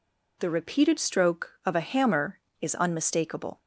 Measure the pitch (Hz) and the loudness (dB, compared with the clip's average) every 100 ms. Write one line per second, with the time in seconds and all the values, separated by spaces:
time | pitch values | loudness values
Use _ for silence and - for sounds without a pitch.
0 | _ _ _ _ 180 165 160 - 302 320 | _ _ _ _ -2 -2 -2 2 2 2
1 | - - 175 170 - _ - 175 156 262 | 0 2 2 2 -10 _ -2 -2 -2 0
2 | 262 156 147 - _ _ 160 - 175 165 | 2 2 -2 -8 _ _ -8 -2 0 0
3 | - 170 160 - - - | 0 -2 -2 -6 -8 -12